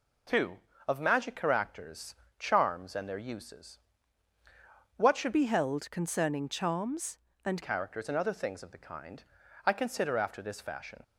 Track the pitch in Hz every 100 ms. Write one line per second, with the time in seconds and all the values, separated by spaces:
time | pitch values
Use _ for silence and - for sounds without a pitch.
0 | _ _ - 233 107 90 _ _ - 135
1 | 156 247 247 - 160 120 101 - 78 80
2 | - - - _ - 208 120 87 92 101
3 | 98 98 120 113 - 67 - - _ _
4 | _ _ _ _ - - - - _ -
5 | 226 - 269 302 247 214 135 143 - -
6 | 170 - 160 147 143 - 180 170 220 311
7 | - - _ _ 196 185 - 101 95 110
8 | - 147 196 - 110 95 90 - - 78
9 | 78 117 - _ - - - 202 247 -
10 | 160 120 101 - 101 101 - 71 - -
11 | -